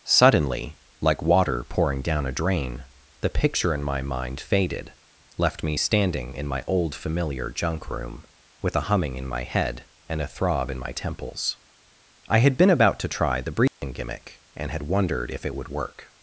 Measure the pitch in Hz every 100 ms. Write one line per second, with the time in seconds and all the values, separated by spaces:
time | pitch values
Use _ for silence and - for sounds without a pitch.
0 | - - 127 104 71 60 65 - _ _
1 | 78 78 80 92 80 62 60 - 78 67
2 | 67 76 67 67 85 92 65 60 - -
3 | _ _ 95 - 147 - 90 73 71 69
4 | 67 64 64 67 - 98 87 - - -
5 | _ _ _ - 82 - 80 76 - 104
6 | 98 73 62 71 71 67 - 92 82 -
7 | 80 82 80 67 58 62 82 80 - 57
8 | 57 57 - _ _ _ 92 76 69 101
9 | 76 65 65 62 64 104 67 58 - _
10 | - 80 71 - 92 73 65 65 - -
11 | 82 78 - - - - _ _ _ _
12 | _ _ - 110 135 131 190 143 107 -
13 | - - 73 64 65 76 131 _ 67 69
14 | 58 55 - - _ - 76 76 73 95
15 | 92 67 60 - - 67 64 73 62 -
16 | - _